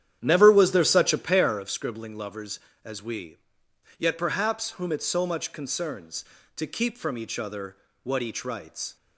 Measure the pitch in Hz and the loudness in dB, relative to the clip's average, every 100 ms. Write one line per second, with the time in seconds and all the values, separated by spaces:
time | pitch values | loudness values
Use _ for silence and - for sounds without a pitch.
0 | _ _ 123 180 208 202 185 180 151 190 | _ _ 2 8 10 10 6 4 4 4
1 | - 143 - 190 143 104 98 - 131 113 | 4 0 2 4 4 0 -6 -6 -6 -8
2 | 110 107 104 107 104 - _ _ 110 107 | -10 -8 -8 -8 -10 -12 _ _ -14 -12
3 | 107 110 85 80 _ _ _ _ _ _ | -8 -8 -10 -18 _ _ _ _ _ _
4 | 165 165 170 143 214 220 - - 180 151 | -4 -2 -4 -2 -2 -4 -8 -8 -6 -4
5 | - 180 180 165 - - 135 - 165 110 | -4 -4 -2 -4 -6 -10 -8 -6 -6 -8
6 | 82 - - - _ - 151 - 233 - | -12 -14 -14 -20 _ -10 -10 -4 -4 -4
7 | 160 120 110 - 107 101 98 - _ _ | -6 -6 -6 -6 -6 -6 -10 -14 _ _
8 | 123 135 120 - 127 110 80 - - - | -4 -4 -4 -6 -8 -8 -10 -12 -14 -14
9 | _ | _